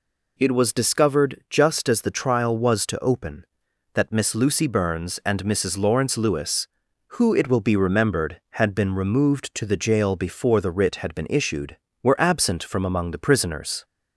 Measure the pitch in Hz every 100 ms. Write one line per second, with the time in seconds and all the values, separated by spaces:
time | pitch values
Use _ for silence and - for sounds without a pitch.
0 | _ _ _ _ 135 127 120 - 113 -
1 | 147 143 139 - _ - 151 - - 113
2 | - - 135 120 120 113 120 107 - -
3 | 127 127 80 76 - _ _ _ _ -
4 | 92 110 107 110 135 - 156 104 87 82
5 | 87 - - 98 98 101 95 98 101 123
6 | 135 - 110 80 76 - - _ _ _
7 | _ - 233 - 156 123 104 104 95 101
8 | 110 85 78 - _ - 107 98 98 95
9 | 95 120 147 139 - - 101 95 113 107
10 | 101 92 90 - 127 107 95 85 95 -
11 | 87 82 80 143 - 73 71 - _ _
12 | 120 135 170 175 - 85 - 98 92 90
13 | 87 82 - 139 87 76 - - _ _
14 | _